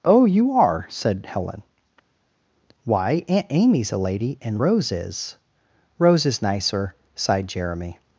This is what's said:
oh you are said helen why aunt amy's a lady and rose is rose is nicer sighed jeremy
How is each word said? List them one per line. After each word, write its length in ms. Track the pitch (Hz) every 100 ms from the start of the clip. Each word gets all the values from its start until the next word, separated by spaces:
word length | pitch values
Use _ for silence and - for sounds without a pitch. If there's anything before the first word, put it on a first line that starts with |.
oh 220 | - 226
you 260 | 240 190 247
are 340 | 262 135 82 -
said 380 | - 117 95 -
helen 340 | 98 90 - - _ _ _ _ _ _ _ _ _ _ _
why 400 | 117 101 95 165 -
aunt 180 | 180 -
amy's 420 | 147 247 165 107
a 60 | 101
lady 400 | 95 98 117 143
and 200 | 113 104
rose 320 | 147 226 147
is 460 | 90 92 92 - - _ _ _ _ _ _
rose 280 | 170 170
is 160 | 147 117
nicer 540 | 104 101 - 101 98 _ _
sighed 320 | - - 98 95
jeremy 520 | 95 87 85 87 85 _